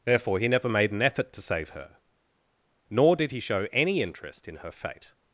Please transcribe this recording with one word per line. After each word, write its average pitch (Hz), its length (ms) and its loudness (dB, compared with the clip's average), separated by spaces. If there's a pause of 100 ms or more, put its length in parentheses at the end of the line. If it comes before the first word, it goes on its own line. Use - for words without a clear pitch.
Therefore, 98 360 2
he 113 80 2
never 127 200 2
made 107 240 2
an 104 100 -2
effort 135 320 0
to - 80 -14
save 80 280 -4
her, - 280 -16 (920)
nor 143 240 6
did 156 160 -2
he 131 80 -8
show 104 340 -2
any 165 280 2
interest 80 460 -8
in 80 100 -14
her 82 140 -12
fate. - 420 -12 (200)